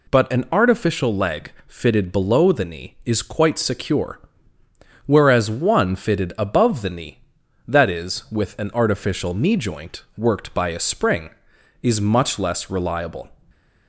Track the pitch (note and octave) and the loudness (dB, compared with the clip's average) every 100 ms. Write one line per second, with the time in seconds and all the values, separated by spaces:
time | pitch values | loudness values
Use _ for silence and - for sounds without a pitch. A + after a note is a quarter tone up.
0 | _ C3 C3 B2+ - F3+ A#3+ A3+ E3+ - | _ 2 2 0 0 2 2 2 0 -2
1 | B2+ G2 F#2 D2+ - - - - A#2+ G#2+ | -2 0 -2 -2 -10 -20 -20 -2 2 2
2 | F2+ G2 F#2+ B2 F3+ C#3+ F2 D2+ C2 - | 0 -2 2 4 4 2 -4 -8 -16 -12
3 | - A2+ - - D#3+ - - B2 - C#3+ | -4 -4 -4 2 2 2 -6 -6 -2 -2
4 | - - - _ _ _ _ _ _ - | -2 -10 -20 _ _ _ _ _ _ -16
5 | - D3 C#3+ B2 G#2+ A2+ F3 A3+ F2+ F#2+ | 4 6 8 4 2 -2 2 2 2 -2
6 | - G2 F2+ - G#2 E3+ A#3+ D3+ G2 F2 | -2 -2 -2 -4 0 2 2 0 -6 -8
7 | D2+ - _ _ _ _ - C#3 A#2 F2 | -14 -18 _ _ _ _ 0 2 4 0
8 | F2+ - - G#2+ G2 - G2+ A#2+ A2+ G2 | -6 -10 -6 -4 -4 -4 -6 0 0 0
9 | G#2 F#2 F2+ F2+ D#3+ A3 G#2+ D2 E2 - | -2 -4 -4 -2 0 0 -2 -8 -14 -18
10 | _ - A#2 G2+ - - F2 E2+ - - | _ -2 -2 -2 -4 -4 -4 -4 -6 -2
11 | A3+ A2+ D#2 _ _ _ _ _ B2 G#2+ | -2 -2 -6 _ _ _ _ _ -2 0
12 | G#2 A#2 C#3 - F#2 F2 - F#2+ F2 E2+ | 2 2 0 -2 -4 -4 -6 -4 -4 -4
13 | E2+ C#2 - - _ _ _ _ | -8 -12 -16 -20 _ _ _ _